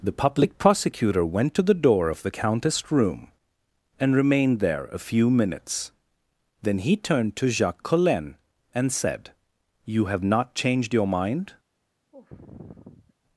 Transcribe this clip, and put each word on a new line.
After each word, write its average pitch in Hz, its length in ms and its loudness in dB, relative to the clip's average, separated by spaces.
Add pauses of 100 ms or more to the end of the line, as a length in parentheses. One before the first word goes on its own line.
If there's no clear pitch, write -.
The 98 80 0
public - 460 2
prosecutor 110 640 0
went 98 300 -2
to - 80 0
the 190 140 2
door 110 340 2
of 78 140 -8
the 98 80 -4
Countess' - 600 -4
room, 92 420 -2 (680)
and 135 160 2
remained 135 440 2
there 78 260 0
a - 120 -12
few 113 320 2
minutes; 101 640 -2 (720)
then 101 160 0
he 123 180 2
turned 120 400 0
to 131 140 0
Jacques 104 340 0
Collin 143 520 0 (380)
and 127 180 0
said: - 400 -4 (520)
"You 110 220 0
have 95 180 -2
not 110 300 2
changed 127 400 -2
your 107 140 2
mind?" 101 460 -2 (1800)